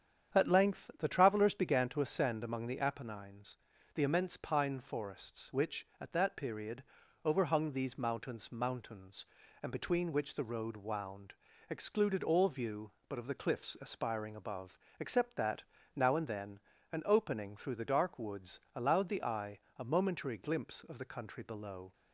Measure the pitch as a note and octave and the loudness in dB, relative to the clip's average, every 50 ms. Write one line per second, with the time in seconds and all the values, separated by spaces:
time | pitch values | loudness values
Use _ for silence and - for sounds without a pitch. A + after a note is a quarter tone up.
0 | _ _ _ _ _ _ - G3 F#3+ - F3 F#3+ G3 G3+ G3 - - - - - | _ _ _ _ _ _ 4 6 6 8 6 6 6 6 2 -2 -12 -18 -6 -4
1 | - C#3+ - - F3+ G3 F#3+ G#3 G3+ G#3 - - - C3 C#3 B2+ B2+ B2 - D3+ | -2 -2 6 8 8 8 8 8 4 4 4 2 2 2 4 2 2 2 0 0
2 | C#3 - - - D3+ B2 A2+ A2 A#2+ A2+ A#2 A2+ A#2 A#2+ B2+ - C#3 C#3 - - | -2 0 0 0 0 2 2 -2 -2 -4 -4 -4 -2 -4 -2 0 0 -2 -2 -2
3 | C3 A2+ G#2+ G2+ G2+ G2+ G2 G2+ G#2 - - _ _ _ _ _ _ _ _ D#3 | -8 -8 -8 -8 -10 -14 -14 -16 -16 -16 -18 _ _ _ _ _ _ _ _ 0
4 | C#3+ C#3 D#3 F3+ F#3 F3+ - - - - D#3 D3 C#3+ C#3 C#3 C3 - - - A#2+ | 2 4 4 2 2 0 -6 -10 -4 0 2 2 2 2 -2 -4 -6 -6 -6 -4
5 | G#2+ G2+ F#2+ - - - _ - - - - C3 B2 - - - - _ _ _ | -4 -6 -8 -10 -14 -14 _ -14 -14 -4 0 0 0 0 -2 -10 -10 _ _ _
6 | - - - E3 F#3+ F#3+ - - D3+ B2 A2 G#2+ G#2+ G#2+ A#2+ B2 - _ - - | -12 -4 0 2 2 2 0 -4 -4 -4 -4 -4 -4 -6 -6 -8 -10 _ -20 -20
7 | _ _ _ _ _ D#3 D#3 F#3+ F3+ C#3 D#3+ D3+ D#3 D#3 C3 C3+ C3 B2+ - - | _ _ _ _ _ 2 4 4 4 4 4 2 2 2 0 -2 -2 -2 -2 -2
8 | B2 A#2 A#2 A2+ - C3+ A#2+ A2 - - B2 A#2 B2 B2+ B2+ A#2+ - - A2+ G2 | 0 0 0 0 -4 -6 -8 -8 -8 -10 -4 -2 0 0 0 -4 -6 -12 -14 -14
9 | F#2+ F#2+ - - - _ _ _ - - - - - B2 B2 B2+ - - F3+ E3+ | -14 -14 -14 -16 -16 _ _ _ -20 -20 -14 -8 -8 -6 -4 -4 0 0 2 2
10 | F3+ E3+ C#3 D3 C#3+ - - - C3 A2 A#2+ A2+ A2 A2+ G#2+ G#2+ G2 G#2+ G#2+ G#2 | 2 2 0 0 0 0 -4 -6 -4 -2 -2 -2 -2 -2 -4 -6 -4 -2 -2 -2
11 | G2+ F#2+ G2 G2+ G2+ F#2+ - _ _ _ - - - _ D#3+ - - - - G#3+ | -2 -6 -8 -12 -14 -18 -20 _ _ _ -20 -20 -10 _ -8 -6 -6 -4 2 2
12 | G#3 G3+ F#3+ F3 - - D#3+ F3+ F#3+ F#3 C3+ C3+ A#2+ A2 G#2+ G#2+ G#2+ G#2 _ _ | 4 4 4 0 2 4 4 4 4 4 2 -2 -2 -2 -2 -4 -8 -10 _ _
13 | _ _ - A#2+ A2+ B2+ C#3 - - F3+ C#3+ - - - - - - - - _ | _ _ -6 -4 -4 -4 -6 -2 0 0 0 0 -2 -12 -12 -10 -10 -12 -6 _
14 | C3+ A#2 A2+ A2 G#2+ A2 G#2+ G#2+ - A#2 G2+ F#2 F#2+ F#2 - _ _ - _ _ | -2 0 0 -2 -2 -6 -8 -8 -6 -4 -4 -4 -6 -10 -14 _ _ -20 _ _
15 | D3+ - - B3 A#3+ - _ - A2 G#2+ - - - _ _ _ _ _ _ C#3 | -6 2 2 2 2 2 _ 0 0 0 0 -2 -8 _ _ _ _ _ _ 4
16 | B2+ B2+ C#3 D#3+ E3 A#2+ G#2+ G2+ G2+ G#2 G2+ G#2 _ _ _ _ _ _ - D#3 | 4 4 4 2 0 -2 -4 -4 -4 -8 -12 -16 _ _ _ _ _ _ -8 -6
17 | - F3 G#3 A3 - - C3 G#2+ G#2 G2+ G#2 - - C#3+ B2 G#2 A2+ - C3+ C#3+ | 2 4 4 4 4 0 -4 -4 -4 -6 -8 -8 -6 -6 -4 -4 0 2 2 2
18 | F3 F3 - - A#2 G#2 G2+ G2+ F#2 F#2 - - _ _ _ C3 A#2+ C3+ D#3 F#3 | 2 0 -2 -6 -6 -6 -6 -8 -10 -12 -14 -14 _ _ _ -2 2 4 4 4
19 | G3+ F3 G#3+ - - A#2+ A2+ G#2+ G#2 G#2 G#2 - _ _ _ - B2 A#2 D3+ F3+ | 2 0 -2 -2 -2 -2 -2 -2 -4 -6 -10 -14 _ _ _ -10 -4 0 2 2
20 | G3 G3 F3+ - - C3+ A#2 G2 - D3 E3 D3 A2+ - - - - - D3+ A2+ | 2 2 -2 -2 -4 -6 -6 -4 -4 -4 -4 -4 -4 -8 -12 -14 -14 -14 -10 -12
21 | B2 - - B2+ A2 G2+ - - A2 - A2+ G#2 G#2+ G#2 F#2+ F#2 F#2 F#2+ _ _ | -10 -8 -8 -10 -10 -10 -10 -12 -10 -8 -8 -8 -8 -8 -10 -10 -12 -14 _ _
22 | _ _ | _ _